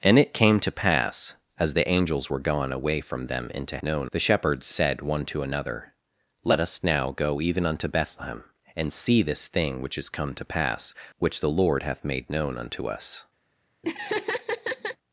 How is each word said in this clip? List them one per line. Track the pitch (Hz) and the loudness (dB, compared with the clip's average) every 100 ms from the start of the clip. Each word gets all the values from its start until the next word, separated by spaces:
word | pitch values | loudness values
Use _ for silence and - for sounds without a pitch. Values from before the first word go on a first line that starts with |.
And | 98 123 | 8 8
it | 143 | 6
came | - 107 107 | 6 6 6
to | 95 | 2
pass, | - 98 76 53 - - - _ - | 0 2 2 2 -2 -4 -6 _ -2
as | 80 | 2
the | 73 - | 2 2
angels | 90 85 73 69 | 2 2 0 -2
were | 69 | -2
gone | 73 73 67 | 0 0 -2
away | 65 73 76 | -2 -2 -2
from | - 65 64 | -4 -8 -4
them | 64 60 | -6 -4
into | 64 67 69 | -6 -6 -4
known, | 71 76 65 | -2 -2 -2
the | 85 | 0
shepherds | - 104 80 67 - | 2 4 2 0 -2
said | - 76 65 | 2 0 0
one | 73 76 71 | -2 -2 -2
to | 76 | -4
another, | 69 71 67 57 - _ _ _ _ _ | -2 -4 -4 -8 -10 _ _ _ _ _
Let | - 76 | 2 2
us | 85 - | 2 0
now | 90 76 65 | 2 2 0
go | 67 76 71 | -2 -2 0
even | 82 85 | 0 0
unto | 85 78 76 | 0 0 -2
Bethlehem, | 80 76 - 71 57 - _ _ - | 0 -2 -6 -12 -12 -16 _ _ -6
and | 78 | -4
see | - - 120 | 0 4 4
this | 76 73 - | 4 -2 -2
thing | 95 78 65 | -2 -2 -4
which | 67 - | -6 -4
is | 71 | -4
come | - 73 | -4 -6
to | 67 | -6
pass, | - 82 71 53 - - - _ | -6 -2 -2 -2 -6 -6 -20 _
which | 82 - | -2 0
the | 78 | 0
Lord | 80 92 69 | 2 2 2
hath | 71 67 | -2 -4
made | 73 65 - | -4 -6 -4
known | 78 73 60 | -2 -2 -4
unto | 60 - 60 | -8 -8 -6
us. | 52 - - - _ _ _ _ _ 330 - 855 415 - 494 - 466 - 523 - - _ | -4 -6 -6 -10 _ _ _ _ _ -8 -8 -6 -4 -4 -6 -4 -6 -6 -8 -8 -12 _